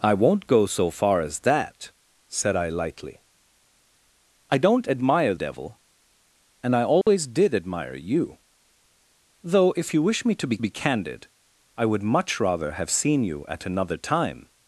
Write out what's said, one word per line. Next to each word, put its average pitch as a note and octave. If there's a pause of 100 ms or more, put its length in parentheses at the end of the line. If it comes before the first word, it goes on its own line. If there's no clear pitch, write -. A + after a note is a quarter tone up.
"I G#2+
won't D3+
go A2
so F#2
far G2
as D#2
that," - (360)
said -
I F2
lightly. E2 (1300)
"I C#3+
don't A3
admire C3
devil, C#2+ (840)
and B2
I A#2+
always E3+
did C#3
admire E2+
you, A2 (1040)
though, F3+
if -
you D#3
wish G#3+
me A3
to D3
be A2+
be A2+
candid, F#2 (500)
I A#2
would G#2+
much C3+
rather F2
have E2
seen D3
you D2+
at -
another F#2
time." G2+ (200)